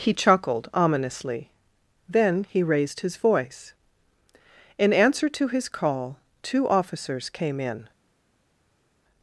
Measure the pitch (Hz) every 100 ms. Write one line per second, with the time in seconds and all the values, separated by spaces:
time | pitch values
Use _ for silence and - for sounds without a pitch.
0 | - 196 220 190 147 117 - 175 170 147
1 | 127 - 135 120 - _ _ _ _ _
2 | - 226 208 175 202 190 170 147 143 -
3 | 185 - 226 180 127 - - _ _ _
4 | _ _ _ _ _ - _ - 202 180
5 | 233 285 302 - 269 254 - - 156 135
6 | 127 139 _ _ - 262 269 196 180 165
7 | - 131 - - 156 139 127 110 113 _
8 | _ _ _ _ _ _ _ _ _ _
9 | _ _